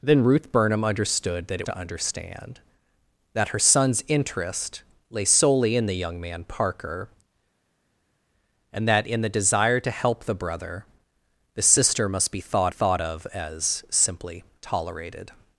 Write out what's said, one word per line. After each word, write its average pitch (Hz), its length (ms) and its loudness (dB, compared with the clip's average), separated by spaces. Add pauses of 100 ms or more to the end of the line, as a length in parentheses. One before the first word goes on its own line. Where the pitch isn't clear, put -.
Then 139 200 6
Ruth 135 280 4
Burnham 110 320 4
understood 98 640 -2
that 92 140 -6
it - 60 -6
to - 160 -6
understand 87 800 -10 (760)
that 107 160 0
her 104 100 -2
son's 135 480 4
interest - 760 -4 (280)
lay 107 140 -4
solely 127 520 4
in 117 100 2
the 95 100 -2
young 87 240 -4
man 85 240 -8
Parker, 90 680 -6 (1600)
and 110 140 -2
that 107 200 4
in 113 160 -2
the 110 60 -2
desire 110 520 2
to 127 100 -4
help 120 360 -2
the 107 100 -2
brother 85 500 -8 (680)
the 107 80 -4
sister - 440 4
must 95 240 -2
be 95 100 -6
thought 92 340 0
thought 90 340 0
of 80 260 -6
as 80 640 -6
simply 90 540 -2 (180)
tolerated. 85 720 -6 (260)